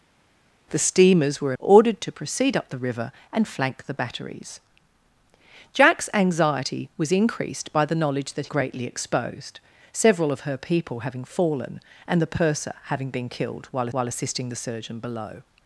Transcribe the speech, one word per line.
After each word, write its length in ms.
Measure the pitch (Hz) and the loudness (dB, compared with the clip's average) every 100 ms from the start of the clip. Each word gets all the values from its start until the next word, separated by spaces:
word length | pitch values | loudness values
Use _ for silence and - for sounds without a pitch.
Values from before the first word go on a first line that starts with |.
| _ _ _ _ _ _ _ | _ _ _ _ _ _ _
The 100 | 156 | -2
steamers 600 | - - 185 185 143 143 | 2 6 8 8 4 0
were 120 | 143 123 | -4 -2
ordered 420 | - 202 233 202 | 8 8 8 0
to 100 | - | -8
proceed 440 | - 151 - 262 196 | -10 -10 0 0 0
up 140 | - | -4
the 80 | 131 | -6
river 320 | 127 120 117 - - | -6 -4 -8 -10 -6
and 140 | 226 220 | -2 -2
flank 400 | - 131 - - | 0 -4 -4 -10
the 80 | |
batteries. 640 | 135 123 - 135 - - - _ _ _ _ _ _ _ _ _ - - | -6 -6 -6 -12 -12 -16 -20 _ _ _ _ _ _ _ _ _ -20 -10
Jack's 360 | - 214 220 - | 4 4 4 -2
anxiety 760 | - 185 165 156 139 135 131 135 - | 2 2 4 2 2 -4 -8 -8 -4
was 160 | 151 | 0
increased 600 | 185 226 - - - - | 2 2 0 -8 -8 -2
by 120 | 151 | 0
the 100 | 151 | 2
knowledge 400 | 165 151 139 139 | 2 0 -2 -4
that 120 | - | -8
greatly 400 | 139 147 131 127 | -4 -2 -2 -6
exposed, 760 | 120 - - 143 117 - - - _ _ _ | -8 -8 -2 -2 -2 -10 -16 -20 _ _ _
several 380 | - 226 175 151 | 4 4 4 0
of 100 | 135 | -2
her 160 | 151 131 | -4 -8
people 440 | - 170 - 120 | 0 -2 0 -8
having 240 | 127 127 | -6 -8
fallen, 560 | 127 - 170 143 - - _ - - | -6 0 0 0 -6 -12 _ -20 0
and 140 | 170 | 2
the 60 | 156 | 2
purser 460 | - 165 147 - - | 2 2 0 -6 -12
having 260 | - 139 135 | -6 -6 -4
been 180 | 127 123 | -6 -6
killed 380 | - 120 117 - | -6 -6 -6 -8
while 180 | 135 120 | -4 -2
while 180 | 131 120 | -2 -4
assisting 420 | - 131 - 127 | -4 -6 -6 -8
the 60 | 120 | -8
surgeon 440 | - 113 - 117 | -8 -8 -10 -10
below. 420 | 120 117 104 87 _ _ | -8 -8 -10 -14 _ _